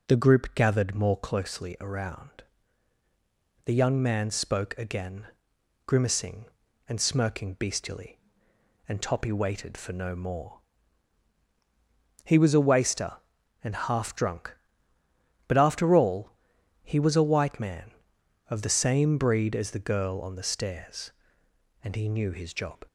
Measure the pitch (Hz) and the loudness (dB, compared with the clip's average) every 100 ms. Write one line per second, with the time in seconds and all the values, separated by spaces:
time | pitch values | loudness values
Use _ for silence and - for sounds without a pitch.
0 | - 127 131 131 - - 113 104 98 98 | 2 4 8 6 4 2 2 2 0 0
1 | 101 95 - 104 90 - 92 90 98 98 | 0 0 -2 -4 -4 -10 -12 -12 -8 -6
2 | 95 78 73 - _ _ _ _ _ _ | -8 -10 -18 -20 _ _ _ _ _ _
3 | _ _ _ _ _ _ - 120 127 135 | _ _ _ _ _ _ -2 2 4 2
4 | 127 110 107 - - 101 101 - 110 104 | 2 0 -2 -4 -2 -2 -2 -8 -8 -8
5 | 92 95 110 _ _ _ _ _ - 131 | -8 -12 -16 _ _ _ _ _ 0 2
6 | 123 - 90 101 113 _ _ _ - 113 | 2 -2 -6 -14 -18 _ _ _ -10 -4
7 | - 135 113 - 98 92 101 - - 92 | 0 0 0 -2 -10 -6 -6 -6 -8 -12
8 | - - _ _ _ _ _ _ - 104 | -14 -20 _ _ _ _ _ _ -8 -6
9 | - 123 117 104 101 104 87 87 - 90 | -2 -2 -2 -2 -2 -4 -10 -14 -10 -6
10 | 92 90 90 87 - - _ _ _ _ | -6 -6 -6 -8 -10 -18 _ _ _ _
11 | _ _ _ _ _ _ _ _ _ _ | _ _ _ _ _ _ _ _ _ _
12 | _ _ - 160 156 151 139 131 123 - | _ _ 2 6 6 6 6 4 2 -2
13 | 87 - _ _ _ _ 117 101 - 117 | -6 -8 _ _ _ _ -8 -6 -2 -2
14 | 110 - 107 85 - - _ _ _ _ | -4 -2 -2 -2 -14 -20 _ _ _ _
15 | _ _ _ _ _ 127 147 - 170 175 | _ _ _ _ _ 4 4 4 6 6
16 | 107 92 - _ _ _ _ _ - 147 | 6 0 -8 _ _ _ _ _ -2 2
17 | 151 156 151 151 143 - 104 85 - _ | 4 4 4 2 2 -4 -8 -8 -16 _
18 | _ _ _ _ _ 113 110 - 127 135 | _ _ _ _ _ -6 -2 0 2 2
19 | 151 147 131 110 110 113 104 104 - 101 | 2 4 2 2 2 -2 -4 -6 -2 -2
20 | 95 95 95 92 - - 101 85 - - | -2 -4 -8 -8 -8 -6 -6 -8 -14 -14
21 | - _ _ _ _ _ _ _ 104 107 | -16 _ _ _ _ _ _ _ -8 -4
22 | 107 110 101 85 82 - 85 - - | -2 -2 -2 -4 -10 -8 -10 -12 -20